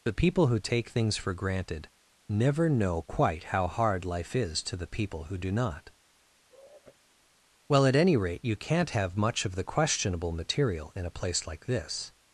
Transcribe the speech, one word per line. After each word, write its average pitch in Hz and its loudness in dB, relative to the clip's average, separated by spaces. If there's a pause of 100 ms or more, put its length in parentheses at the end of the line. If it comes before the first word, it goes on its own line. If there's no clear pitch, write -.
The 110 -2
people 175 4
who 120 4
take 117 -2
things 110 0
for 95 -4
granted 92 -4 (400)
never 143 2
know 95 2
quite 95 0
how 95 0
hard 98 0
life 87 -6
is 95 -2
to - -6
the 87 -6
people 82 -6
who 92 -6
do 92 -2
not." 101 -2 (1800)
Well, 139 8
at 131 6
any 165 6
rate 90 0
you 110 0
can't 165 0
have 95 0
much 104 0
of 95 -4
the 92 -4
questionable 87 0
material 82 -2
in 92 -4
a 85 -4
place - -4
like 80 -12
this. - -6 (200)